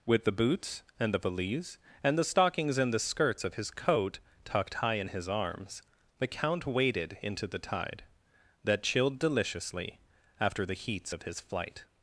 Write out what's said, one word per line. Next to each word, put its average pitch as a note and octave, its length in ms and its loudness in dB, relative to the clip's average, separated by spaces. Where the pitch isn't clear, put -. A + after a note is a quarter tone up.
With A2+ 200 4
the G#2+ 60 6
boots A#2 520 0
and A2 140 2
the G2 60 2
valise F#2+ 580 -2
and C#3+ 140 4
the E3 60 2
stockings D#3+ 540 2
and B2+ 160 2
the A2 60 2
skirts - 440 0
of F#2+ 120 -4
his G#2+ 160 -6
coat G#2+ 480 0
tucked - 320 0
high A2+ 200 0
in F#2+ 140 -2
his F2+ 200 -6
arms, F#2+ 520 -4
the C3 80 0
Count D#3+ 380 -2
waded A#2+ 560 0
into G2+ 260 -4
the F#2+ 120 -6
tide, - 440 -6
that G#2 200 2
chilled C3 360 2
deliciously A#2+ 800 0
after G2+ 260 2
the F#2 80 -4
heats F#2+ 400 -6
of E2 120 -8
his F2 160 -8
flight. - 460 -8